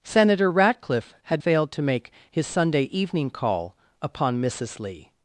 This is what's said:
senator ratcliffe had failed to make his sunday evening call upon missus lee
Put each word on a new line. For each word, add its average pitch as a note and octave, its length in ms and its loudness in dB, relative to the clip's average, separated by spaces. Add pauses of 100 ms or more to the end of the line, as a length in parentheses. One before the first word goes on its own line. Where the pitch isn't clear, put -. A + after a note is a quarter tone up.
senator G3+ 480 4
ratcliffe F#3 600 0 (120)
had D#3 180 -2
failed D#3 340 0
to D3+ 120 -4
make C3 280 -2 (180)
his D#3+ 160 -2
sunday E3 460 0
evening F3 400 -2
call F#2 460 -4 (260)
upon B2+ 380 -2
missus A#2+ 400 -6
lee F#2+ 320 -12 (120)